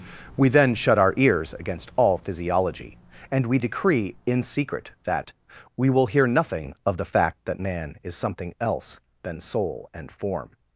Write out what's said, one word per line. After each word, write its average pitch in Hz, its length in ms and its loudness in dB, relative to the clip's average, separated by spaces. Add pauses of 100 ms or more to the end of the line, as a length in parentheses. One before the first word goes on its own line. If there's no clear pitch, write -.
(340)
We 131 140 6
then 131 240 6
shut 113 240 4
our 95 180 4
ears 95 380 2
against - 420 -8
all 101 220 4
physiology, 87 800 -2 (320)
and 135 160 0
we 123 140 2
decree 120 560 0 (100)
in 123 180 0
secret - 500 -4 (100)
that 85 300 -4 (420)
"we 127 140 2
will 131 160 4
hear 135 200 2
nothing 117 480 -2 (120)
of 98 100 2
the 87 80 -6
fact 85 400 0
that - 160 -6
man 87 460 -6
is 90 120 -8
something 92 460 -6
else 98 380 -6 (240)
than 82 160 -8
soul 80 560 -6
and 80 160 -14
form!" 90 400 -8 (240)